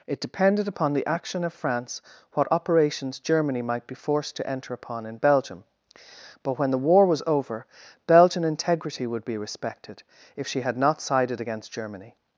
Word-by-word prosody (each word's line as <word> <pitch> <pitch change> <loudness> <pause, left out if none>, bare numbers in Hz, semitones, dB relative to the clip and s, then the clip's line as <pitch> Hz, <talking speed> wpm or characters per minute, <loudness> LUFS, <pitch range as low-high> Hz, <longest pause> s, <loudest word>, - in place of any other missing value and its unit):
It - - -5
depended 200 +2 +1
upon 160 -7 -1
the 140 - 0
action 170 +3 -3
of 170 -1 -3
France 120 -5 -4 0.3
what 145 -1 0
operations 155 -5 +1
Germany 150 -6 +1
might 120 0 -4
be 130 - -11
forced 150 +2 -3
to - - -5
enter 130 -1 -7
upon 115 -2 -8
in 110 +1 -11
Belgium, 140 +1 +2 0.8
but 130 -2 -3
when 140 -2 +1
the 130 -1 0
war 175 +8 +7
was 165 -6 +2
over, 130 -6 -1 0.4
Belgian 170 0 +7
integrity 155 -4 -2
would 115 -2 -6
be 115 - -4
respected 105 0 -9 0.4
if 140 - -6
she 135 - -2
had 125 -1 -3
not 150 +3 +2
sided 125 -3 0
against 110 -2 -7
Germany. 105 -4 -10
140 Hz, 175 wpm, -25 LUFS, 120-160 Hz, 0.8 s, war